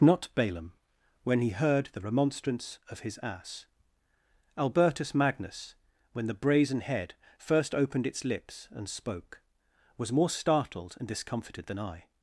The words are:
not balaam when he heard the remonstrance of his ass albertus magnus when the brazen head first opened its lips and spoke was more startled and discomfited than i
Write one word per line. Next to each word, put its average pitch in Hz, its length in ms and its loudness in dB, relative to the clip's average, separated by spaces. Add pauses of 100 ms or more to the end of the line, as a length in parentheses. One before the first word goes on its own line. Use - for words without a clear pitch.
not 170 300 6
balaam 87 400 -2 (500)
when 123 180 2
he 120 80 2
heard 139 440 2
the - 80 -10
remonstrance 127 800 -2 (100)
of - 120 -12
his 107 200 -8
ass - 460 -10 (920)
albertus 151 560 2
magnus 139 640 0 (360)
when 117 140 -4
the 113 80 -2
brazen 139 480 4
head 101 320 -4 (240)
first - 380 0
opened 135 320 2
its - 180 -6
lips - 460 -6
and 104 180 -8
spoke - 540 -10 (560)
was 113 120 -2
more 160 180 4
startled 139 720 0
and 127 80 -6
discomfited - 580 -6
than 98 120 -8
i 92 280 -10 (180)